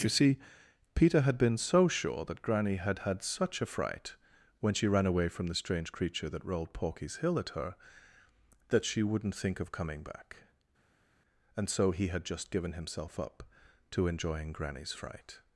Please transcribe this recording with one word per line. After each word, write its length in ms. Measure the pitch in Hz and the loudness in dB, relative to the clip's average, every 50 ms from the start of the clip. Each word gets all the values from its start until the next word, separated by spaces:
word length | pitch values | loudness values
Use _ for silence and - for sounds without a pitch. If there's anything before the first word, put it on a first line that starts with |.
| - | 0
You 60 | 110 | 2
see, 300 | - - 143 139 135 - - - - - - - _ _ _ _ _ | 4 6 6 6 6 4 -4 -20 -20 -20 -20 -20 _ _ _ _ _
Peter 260 | - 160 165 - 156 | 6 6 8 8 6
had 160 | 131 139 127 | 4 4 4
been 200 | 123 127 117 113 | 4 4 4 4
so 300 | 110 - - - 180 185 | 0 0 4 6 6 6
sure 380 | 165 - - - 76 62 73 82 | 6 4 0 -2 -4 -4 -4 -4
that 160 | - 82 - | -6 -6 -6
Granny 360 | - - 110 107 104 101 98 | 0 0 2 2 2 2 0
had 220 | 92 90 101 95 - | 0 0 -2 -2 0
had 220 | - 101 95 95 | -2 -2 -2 -2
such 400 | - - - - 185 180 - - | -4 -8 -2 -2 -2 -4 -2 -6
a 40 | 120 | -6
fright 500 | - - - 71 50 - - _ - - _ _ _ - - _ _ _ _ | -4 -2 -4 -4 -4 -4 -8 _ -16 -18 _ _ _ -20 -20 _ _ _ _
when 140 | - 107 101 | 0 0 2
she 140 | - 113 | 2 2
ran 180 | 104 98 98 95 | 4 4 6 4
away 220 | 95 87 90 85 | 4 4 4 2
from 200 | 85 - - 92 | 2 0 -4 -4
the 80 | 85 82 | -2 -4
strange 360 | - - - 95 85 82 - | -4 -2 -2 -2 -2 -2 -6
creature 380 | - - 90 82 - - - 78 | -4 -4 -4 -2 -2 -6 -6 -6
that 160 | 82 78 - | -8 -8 -6
rolled 280 | - 92 82 82 - - | -4 -4 -4 -4 -6 -6
Porky's 440 | - 90 85 80 - - 73 - | -4 -4 -4 -4 -6 -10 -10 -8
hill 200 | - - 170 175 | -4 -2 -2 0
at 120 | 139 92 - | -2 -2 -4
her 260 | - 80 65 90 90 _ - - - - - - - - - _ _ _ _ _ - _ _ _ | -6 -6 -6 -6 -8 _ -20 -20 -20 -20 -20 -20 -20 -20 -20 _ _ _ _ _ -20 _ _ _
that 160 | - 110 - | 2 2 2
she 180 | - - 117 107 | 2 0 0 0
wouldn't 320 | 104 107 107 104 101 92 | 2 0 0 0 -2 -4
think 240 | - - 98 90 - | -2 -2 -4 -2 -2
of 120 | 85 - | -6 -8
coming 320 | - - 87 80 76 73 | -6 -6 -6 -6 -6 -8
back, 420 | 73 - - - - _ - - - _ _ _ _ _ _ _ _ _ _ _ _ _ _ _ _ _ _ _ _ _ _ | -10 -12 -14 -14 -16 _ -20 -20 -20 _ _ _ _ _ _ _ _ _ _ _ _ _ _ _ _ _ _ _ _ _ _
and 140 | - 101 95 | -4 -4 -2
so 220 | - - 98 95 | 2 4 4 4
he 160 | 87 85 101 | 4 2 0
had 160 | 87 87 90 80 | 0 0 -4 -4
just 280 | - 90 80 - - | -6 -8 -8 -8 -4
given 220 | - 95 85 87 80 | -4 -2 -2 -4 -6
himself 460 | 82 80 80 - 76 78 76 - - | -8 -10 -8 -8 -8 -8 -8 -6 -8
up 240 | 76 - _ _ - - _ - - - _ _ _ _ | -8 -8 _ _ -20 -18 _ -20 -20 -20 _ _ _ _
to 160 | - - 92 | -2 0 0
enjoying 460 | 87 85 82 - 82 78 78 78 78 78 | 0 0 0 -2 -2 -2 -4 -6 -8 -6
Granny's 400 | - 78 73 69 69 73 - - | -6 -6 -6 -6 -8 -10 -10 -10
fright. 480 | - - - - - _ - - - _ _ _ | -10 -10 -12 -12 -14 _ -20 -20 -20 _ _ _